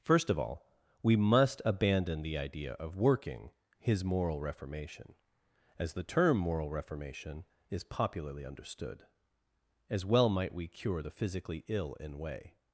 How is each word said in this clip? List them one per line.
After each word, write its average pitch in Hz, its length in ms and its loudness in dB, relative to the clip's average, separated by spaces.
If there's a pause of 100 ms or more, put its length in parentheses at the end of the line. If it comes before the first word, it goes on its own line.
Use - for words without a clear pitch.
First 160 280 4
of 85 100 2
all 60 280 -6 (360)
we 113 120 8
must 113 500 4
abandon 95 560 2
the 78 160 -4
idea 71 360 -6
of 82 220 -8
working 95 560 0 (280)
his 101 240 0
moral 90 380 0
reformation, 76 760 -8 (640)
as 85 140 -2
the 90 100 -6
term 160 340 4
"moral 82 320 0
reformation" 73 760 -8 (240)
is 92 140 -6
popularly 73 600 -6
understood. - 600 -12 (840)
As 95 160 -2
well 117 240 6
might 95 240 0
we 87 140 -6
cure 90 340 -4
the 73 120 -6
physically 90 560 -6
ill 90 280 -4
in 73 220 -10
way! 76 380 -10 (180)